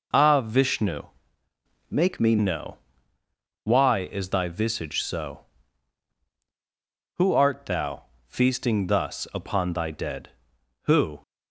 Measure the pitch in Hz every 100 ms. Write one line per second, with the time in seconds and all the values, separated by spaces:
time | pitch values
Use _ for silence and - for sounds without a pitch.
0 | _ 131 151 147 113 120 135 - 101 73
1 | - _ _ _ _ _ _ _ _ 110
2 | 180 - 113 110 98 78 - - _ _
3 | _ _ _ _ _ _ 104 123 139 107
4 | 92 98 92 95 90 87 110 - 78 -
5 | - 85 76 67 _ _ _ _ _ _
6 | _ _ _ _ _ _ _ _ _ _
7 | _ - 190 131 143 131 - 87 73 69
8 | _ _ _ - 127 123 123 107 92 101
9 | 73 - - 95 - 101 90 85 82 78
10 | 78 69 - _ _ _ _ _ - 156
11 | 87 73 _ _ _